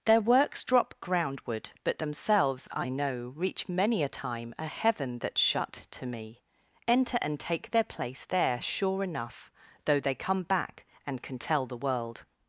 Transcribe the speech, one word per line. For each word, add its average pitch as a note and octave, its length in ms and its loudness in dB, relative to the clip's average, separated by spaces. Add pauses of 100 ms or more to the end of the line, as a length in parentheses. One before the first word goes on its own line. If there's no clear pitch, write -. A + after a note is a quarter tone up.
Their A3+ 160 6
works B3 420 4
drop - 360 2
groundward, C#3 680 -2 (140)
but - 160 -2
themselves, D3+ 760 2
I C#3 160 -2
know, C3 480 -2
Reach F3+ 320 -2
many F#3 340 2
a C#3+ 60 2
time A#2 500 -6
a D#3 80 -4
heaven B2+ 520 0
that's - 240 -2
shut - 480 -2
to - 160 -8
me, A2+ 340 -8 (480)
Enter B3 320 2
and D3+ 180 -2
take - 320 -4
their A3+ 140 4
place B2+ 400 -6
there C#3 380 2
sure F#3+ 420 -2
enough, C3+ 480 -6 (320)
Though C#3+ 160 4
they C#3 140 0
come F#3+ 300 0
back - 420 -2 (200)
and C3+ 160 -4
can C3 160 -8
tell C#3 280 0
the A#2+ 100 -6
world. A#2+ 480 -4 (240)